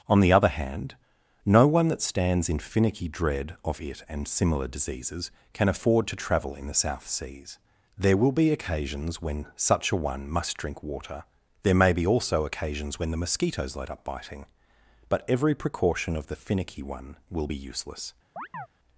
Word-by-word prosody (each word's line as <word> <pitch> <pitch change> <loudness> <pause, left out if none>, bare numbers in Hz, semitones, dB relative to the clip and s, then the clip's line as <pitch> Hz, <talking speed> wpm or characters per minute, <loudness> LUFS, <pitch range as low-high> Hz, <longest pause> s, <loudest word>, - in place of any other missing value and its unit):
On 100 -1 +7
the 90 -2 +7
other 95 - +9
hand, 70 -3 -6 0.5
no 115 +6 +9
one 165 +2 +5
that 160 - -1
stands 90 -2 +1
in 75 -3 -1
finicky 110 -1 0
dread 75 -1 -3
of - - -4
it - - -10
and 75 -2 -7
similar 75 -6 0
diseases 65 +6 -5 0.2
can - - +3
afford 115 -1 +3
to - - -4
travel 70 - -1
in 70 0 -12
the 75 - -8
South - - +1
Seas. 70 +1 -6 0.4
There 95 -1 +5
will 130 +7 +4
be 160 +3 +4
occasions 75 - -4
when 75 -3 -6
such - - +3
a - - +2
one 70 +1 -4
must 85 +2 -2
drink - - -8
water. 70 -2 -9 0.4
There 95 -3 +5
may 95 -1 +7
be 85 0 -1
also 95 -7 +2
occasions 75 -1 -5
when 85 -2 -3
the 80 - -4
mosquitoes 85 - -1
let - - -8
up - - -13
biting. - - -10 0.6
But - - 0
every 140 +5 +3
precaution 85 - -1
of 75 - -7
the - - -7
finicky 95 -8 -4
one 70 +2 -11
will 80 -3 -4
be 75 - -5
useless. 70 -2 -8
80 Hz, 175 wpm, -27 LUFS, 70-100 Hz, 0.6 s, other